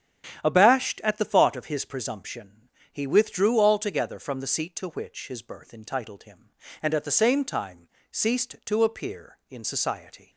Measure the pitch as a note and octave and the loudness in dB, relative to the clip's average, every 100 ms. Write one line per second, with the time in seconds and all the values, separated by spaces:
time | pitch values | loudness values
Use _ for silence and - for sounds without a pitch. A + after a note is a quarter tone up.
0 | _ _ - - D#3 D#3+ G#3 C4 - - | _ _ -20 -4 2 6 6 6 0 -4
1 | G#3+ - G#3 F#3+ C#3 B2+ - C#3+ - C3 | -4 -2 2 4 4 2 -6 -6 -4 -6
2 | B2+ G#2+ - A#2+ G2+ G#2 _ _ _ - | -6 -8 -10 -14 -16 _ _ _ _ -8
3 | C#3 F3+ G#3+ - G3+ A#3+ G#3 G#3 G#3 D3+ | 4 4 4 0 2 4 4 4 0 -2
4 | A#2 G#2 - C3+ C3 - E3 - F#3 C#3 | -4 -6 -6 -4 -4 -4 -4 -8 -8 -6
5 | F#2+ - - B2 - G2 - A2 G#2+ C3 | -8 -10 -10 -10 -10 -14 -14 -16 -6 -6
6 | G#2+ G2+ - G#2 _ _ - - D#3 D3+ | -6 -16 -18 -20 _ _ -20 -6 -2 -2
7 | C#3+ - A3+ C#4 C4+ B2+ G2 F2+ F2 _ | 0 2 4 2 0 -4 -6 -14 _ _
8 | _ - A3 B3 - - - A3 A3 A3+ | _ -2 0 0 -4 -10 -4 2 2 0
9 | C3+ F#2 E2 - _ B2 A2 C3 C#3 G2+ | -8 -8 -14 -20 _ -10 -6 -4 -4 -4
10 | E2+ - - | -12 -20 -20